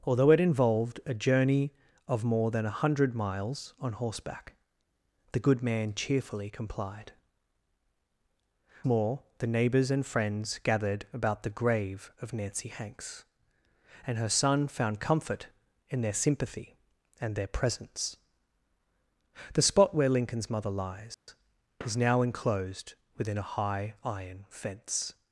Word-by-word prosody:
Although 130 Hz, +1 st, +6 dB
it 160 Hz, -, +9 dB
involved 120 Hz, -9 st, +3 dB
a 135 Hz, -, -3 dB
journey 135 Hz, +4 st, +3 dB, 0.3 s
of 120 Hz, -3 st, -1 dB
more 115 Hz, -1 st, +2 dB
than 110 Hz, -1 st, -1 dB
a 105 Hz, -, -4 dB
hundred 145 Hz, -4 st, +3 dB
miles 105 Hz, +5 st, -5 dB
on 130 Hz, -3 st, -4 dB
horseback, 115 Hz, -2 st, -7 dB, 0.8 s
the -, -, 0 dB
good 135 Hz, -3 st, +4 dB
man 110 Hz, -3 st, -1 dB
cheerfully 105 Hz, -3 st, -2 dB
complied. 105 Hz, -1 st, -9 dB, 1.7 s
More 120 Hz, +2 st, +1 dB, 0.2 s
the 125 Hz, -, -2 dB
neighbors 125 Hz, +3 st, +3 dB
and 135 Hz, -1 st, +1 dB
friends 105 Hz, -4 st, -1 dB
gathered 105 Hz, -3 st, +1 dB
about 110 Hz, -4 st, -2 dB
the 115 Hz, -, -3 dB
grave 105 Hz, -3 st, -1 dB
of 125 Hz, -1 st, -9 dB
Nancy 110 Hz, +2 st, -5 dB
Hanks, 105 Hz, -1 st, -11 dB, 0.8 s
and 120 Hz, -3 st, -3 dB
her 110 Hz, -1 st, -1 dB
son 140 Hz, +5 st, +4 dB
found 110 Hz, -6 st, -2 dB
comfort 155 Hz, -1 st, 0 dB, 0.4 s
in 130 Hz, -, -2 dB
their 105 Hz, -3 st, -1 dB
sympathy 140 Hz, +7 st, -1 dB, 0.4 s
and 110 Hz, -3 st, -4 dB
their 100 Hz, -2 st, -3 dB
presence. 120 Hz, -2 st, -2 dB, 1.4 s
The -, -, +4 dB
spot 200 Hz, -3 st, +7 dB
where 145 Hz, -4 st, +4 dB
Lincoln's 120 Hz, -4 st, 0 dB
mother 110 Hz, -2 st, -2 dB
lies 100 Hz, +3 st, -8 dB, 0.5 s
is 120 Hz, -1 st, -3 dB
now 120 Hz, +1 st, +5 dB
enclosed 100 Hz, -6 st, -2 dB, 0.2 s
within 105 Hz, -1 st, -3 dB
a 100 Hz, -, -6 dB
high 100 Hz, 0 st, -2 dB
iron 95 Hz, -5 st, -8 dB
fence. 100 Hz, +1 st, -4 dB
115 Hz, 130 wpm, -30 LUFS, 105-130 Hz, 1.7 s, it